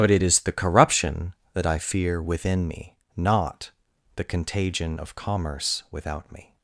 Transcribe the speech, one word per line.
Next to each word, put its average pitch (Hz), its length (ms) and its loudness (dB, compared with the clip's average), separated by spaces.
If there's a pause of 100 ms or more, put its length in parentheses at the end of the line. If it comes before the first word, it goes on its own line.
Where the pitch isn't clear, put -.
But 107 80 4
it 98 140 6
is 90 180 4
the - 140 -2
corruption 87 800 2 (200)
that 92 120 -2
I 80 120 2
fear 87 440 -2
within 85 480 0
me, - 300 -12 (180)
not 95 560 0 (420)
the - 80 -6
contagion 87 800 -2
of 76 180 -12
commerce 85 760 -4
without 73 440 -8
me. - 180 -20 (120)